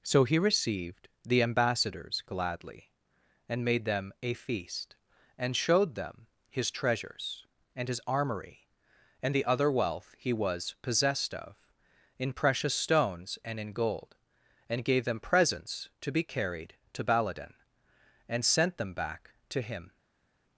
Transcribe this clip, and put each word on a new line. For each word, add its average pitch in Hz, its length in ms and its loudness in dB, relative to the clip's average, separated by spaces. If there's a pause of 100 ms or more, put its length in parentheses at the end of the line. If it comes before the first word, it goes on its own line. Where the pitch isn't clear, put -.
So 139 200 6
he 143 160 4
received 104 680 0 (160)
the 120 200 4
ambassadors 120 800 0
gladly, 87 680 -6 (560)
and 120 180 -2
made 120 200 2
them 98 260 0 (120)
a 123 100 -2
feast, - 640 -6 (420)
and 123 180 -2
showed 170 400 4
them 98 320 -8 (220)
his - 220 -2
treasures, - 760 -4 (300)
and 123 120 -4
his 123 200 -4
armory, 113 600 -2 (540)
and 131 140 0
the 139 100 2
other 139 260 2
wealth 90 460 0
he 123 160 -2
was 95 480 -2
possessed 139 520 0
of, - 220 -10 (600)
in 131 160 -4
precious 139 400 0
stones 98 720 0
and 113 140 -6
in 104 140 -8
gold, 113 420 -2 (520)
and 120 180 -2
gave 127 200 4
them 113 140 -2
presents - 720 2 (120)
to 143 100 -4
be 151 120 0
carried 87 520 -4 (180)
to - 100 -6
Baladan, 107 500 0 (720)
and 120 160 -2
sent 175 340 2
them 98 160 -4
back 80 400 -8 (160)
to 135 120 -2
him. 104 300 -10 (680)